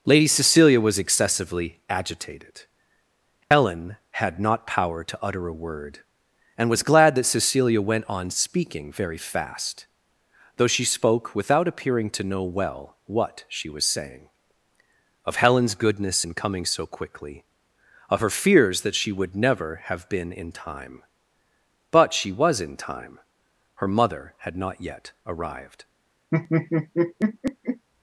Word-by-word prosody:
Lady 150 +3 +7
Cecilia 145 -2 +7
was 110 -2 +2
excessively 85 -2 0
agitated. - - -8 0.8
Helen 105 - +2
had 90 0 -3
not 110 +2 0
power 85 -2 -2
to - - -9
utter 95 -3 -6
a 85 - -7
word, 80 -3 -12 0.6
and 115 +1 0
was 115 - +2
glad 155 -1 +7
that 130 - +3
Cecilia 115 -1 +2
went 110 +2 -2
on 90 -2 -6
speaking 85 - -3
very 85 -6 -6
fast; - - -7 0.7
though 120 - +3
she 120 +1 +2
spoke 115 0 +1
without 145 - +1
appearing 125 -8 -3
to 110 - -4
know 95 0 -5
well 95 +1 -6
what - - -4
she - - -7
was 75 -1 -3
saying: 65 - -3 1.0
of - - -4
Helen's 120 -2 +4
goodness 100 -5 0
in 85 0 -6
coming 95 -5 -4
so - - -2
quickly, 70 -1 -14 0.6
of - - 0
her - - 0
fears 90 -1 +5
that - - -4
she 110 - 0
would 95 -1 -6
never 100 -9 0
have 90 0 -7
been 85 -1 -6
in 90 -3 -13
time 65 -1 -14 0.9
"but 165 0 +6
she 105 -12 -1
was - - +1
in 70 -1 -11
time, - - -12 0.6
her 100 - -1
mother 115 +4 -1
had - - -10
not 95 0 -7
yet - - -13
arrived. 80 -7 -11
100 Hz, 135 wpm, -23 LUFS, 85-120 Hz, 1.0 s, Lady